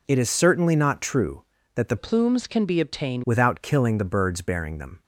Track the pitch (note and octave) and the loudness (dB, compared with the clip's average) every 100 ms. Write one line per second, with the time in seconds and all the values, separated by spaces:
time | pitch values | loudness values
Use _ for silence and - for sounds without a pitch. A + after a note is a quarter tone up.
0 | - C3+ A#2 - F3 E3+ E3+ D#3 D3 - | 0 0 0 2 4 4 2 4 2 0
1 | - C#3 E2 C#2 _ _ _ - A#2 A2+ | -2 -2 -2 -6 _ _ _ -6 -2 -4
2 | - A3+ A#3+ B3 - A3+ G3 E3+ D3+ - | 0 0 2 0 -2 -2 0 0 -2 -4
3 | C#3 B2 A#2+ A#2 B2 - - D3 A#2+ G#2+ | -4 -4 0 2 2 0 -2 2 2 0
4 | F#2+ G2+ F#2 F2 F2+ F2 D#2 D#2 C2+ F2+ | 0 0 0 -2 -4 -4 -4 -8 -12 -16